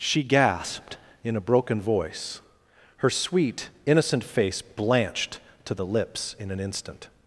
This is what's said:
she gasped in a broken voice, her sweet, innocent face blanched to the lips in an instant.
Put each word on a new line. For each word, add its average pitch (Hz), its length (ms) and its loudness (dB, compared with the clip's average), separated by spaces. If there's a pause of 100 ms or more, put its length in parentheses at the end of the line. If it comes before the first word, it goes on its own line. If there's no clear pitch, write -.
she 151 200 0
gasped 123 720 2 (260)
in 113 120 -2
a 107 40 0
broken 117 400 2
voice, 95 640 -2 (560)
her 131 140 2
sweet, - 580 -2 (160)
innocent 151 380 4
face 98 380 0
blanched 110 800 -2 (260)
to 110 100 -4
the 92 100 -6
lips - 520 -4
in 98 140 -8
an 95 80 -6
instant. 95 480 -8 (180)